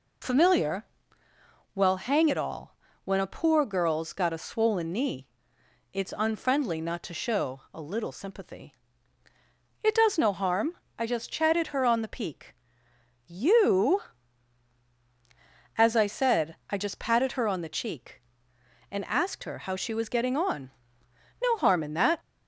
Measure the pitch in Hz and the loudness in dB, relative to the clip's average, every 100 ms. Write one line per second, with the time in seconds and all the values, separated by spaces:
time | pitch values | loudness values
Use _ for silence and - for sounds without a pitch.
0 | _ _ - 254 359 330 151 185 - _ | _ _ -2 4 6 4 2 -4 -8 _
1 | _ _ _ _ _ _ _ - 190 185 | _ _ _ _ _ _ _ 2 2 2
2 | 233 294 320 170 139 135 131 _ _ _ | 0 4 4 2 -2 -6 -12 _ _ _
3 | - 190 196 - 320 311 254 190 170 156 | -2 0 0 0 2 4 2 0 2 0
4 | 165 - 175 165 - - 226 196 165 190 | -4 -2 -2 -2 -6 0 0 0 -2 -2
5 | 277 135 - _ _ _ _ _ _ 196 | -2 -4 -12 _ _ _ _ _ _ -6
6 | 190 - 220 214 - 285 240 160 165 175 | -6 -2 -4 -2 0 0 0 -2 -4 -6
7 | - 170 - 214 139 131 _ 170 147 208 | -8 -8 -2 -2 -2 -6 _ -12 -6 -6
8 | 220 - 196 196 - 92 143 _ _ _ | -6 -8 -12 -12 -14 -16 -16 _ _ _
9 | _ _ _ _ _ _ _ _ 427 440 | _ _ _ _ _ _ _ _ 0 4
10 | 453 - 226 180 190 180 277 - _ - | 2 4 0 2 0 0 -2 -6 _ -8
11 | 233 233 - - 320 330 330 277 254 233 | -4 -4 -6 0 2 2 0 0 2 0
12 | 220 - 175 - - _ _ _ _ _ | -2 -6 -6 -6 -20 _ _ _ _ _
13 | _ _ _ 175 262 466 339 185 226 392 | _ _ _ -4 2 4 6 4 4 2
14 | - _ _ _ _ _ _ _ _ _ | -2 _ _ _ _ _ _ _ _ _
15 | _ _ _ _ _ - _ - 226 220 | _ _ _ _ _ -20 _ 2 4 4
16 | 208 - 262 190 156 - - 196 202 - | 0 0 2 2 0 -6 -6 -4 -4 -6
17 | - 233 262 - 220 185 160 - 233 156 | 0 2 2 0 -2 -2 -4 -6 -6 -8
18 | - - _ _ _ _ _ _ _ 202 | -12 -20 _ _ _ _ _ _ _ -8
19 | - 220 349 - - 131 - 190 - 220 | -4 -2 -2 -6 -10 -8 -6 -6 -4 -4
20 | 226 240 247 262 370 147 135 _ _ _ | -2 -2 0 -2 -2 -4 -8 _ _ _
21 | _ _ _ _ 494 453 247 175 151 156 | _ _ _ _ -2 2 4 2 0 2
22 | 226 339 _ _ | 2 2 _ _